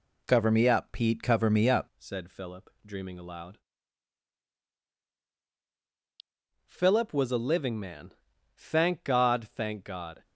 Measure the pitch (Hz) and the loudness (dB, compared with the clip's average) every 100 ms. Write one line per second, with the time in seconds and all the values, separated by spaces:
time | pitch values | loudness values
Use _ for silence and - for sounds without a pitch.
0 | _ _ - 120 110 110 123 110 - - | _ _ 2 4 4 4 4 2 0 -2
1 | 113 113 - 113 110 107 117 117 - _ | 0 0 2 2 4 4 4 2 -2 _
2 | - 98 85 - 90 90 _ _ 104 98 | -12 -10 -10 -12 -12 -12 _ _ -12 -8
3 | 95 90 87 85 87 101 _ _ _ _ | -8 -10 -12 -12 -14 -18 _ _ _ _
4 | _ _ _ _ _ _ _ _ _ _ | _ _ _ _ _ _ _ _ _ _
5 | _ _ _ _ _ _ _ _ _ _ | _ _ _ _ _ _ _ _ _ _
6 | _ _ - _ _ _ _ - 180 214 | _ _ -20 _ _ _ _ 0 2 2
7 | 226 143 131 123 120 170 135 110 95 76 | 0 -2 0 0 0 -2 -2 -4 -8 -12
8 | 90 _ _ _ _ _ - 160 170 175 | -16 _ _ _ _ _ -4 0 0 -2
9 | - 123 123 120 117 - 110 107 101 92 | 0 2 4 0 -4 -8 -6 -6 -8 -8
10 | 85 80 _ | -8 -14 _